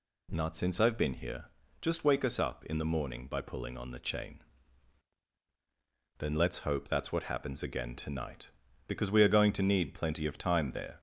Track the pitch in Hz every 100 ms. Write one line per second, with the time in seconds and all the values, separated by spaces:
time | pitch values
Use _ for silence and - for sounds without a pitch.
0 | _ _ - 80 80 - 90 87 113 107
1 | 76 64 60 60 - _ _ _ 160 165
2 | 147 139 127 - 71 - - 78 80 80
3 | 71 60 65 69 - 67 60 62 62 62
4 | - - 53 55 _ _ _ _ _ _
5 | _ _ _ _ _ _ _ _ _ _
6 | _ _ 76 76 82 - 76 71 - 71
7 | - 85 - 64 69 67 71 64 60 62
8 | - 67 52 - - _ _ - - 98
9 | 98 107 104 104 104 92 98 98 78 -
10 | 80 73 76 - 90 85 71 53 50 -